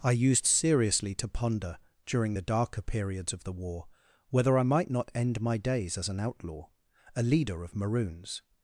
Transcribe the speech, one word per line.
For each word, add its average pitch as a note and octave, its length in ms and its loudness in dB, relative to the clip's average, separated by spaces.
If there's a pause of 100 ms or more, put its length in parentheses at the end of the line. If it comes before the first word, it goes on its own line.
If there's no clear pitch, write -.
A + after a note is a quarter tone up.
I B2+ 80 4
used B2 340 4
seriously A2+ 680 2
to - 120 -6
ponder, G2+ 500 -2 (280)
during A2 300 0
the G2 80 -2
darker A2+ 400 -2
periods G2 520 -4
of F#2 100 -12
the F#2+ 80 -6
war, F2+ 360 -8 (420)
whether B2+ 280 4
I C3 60 4
might D3 260 2
not B2 240 -2
end A#2 280 0
my A#2 160 0
days G#2+ 400 -2
as F#2 100 -4
an G2 120 -4
outlaw, E2+ 500 -8 (460)
a A#2+ 60 0
leader A#2 420 2
of F2 120 -12
Maroons. G2+ 680 -4 (220)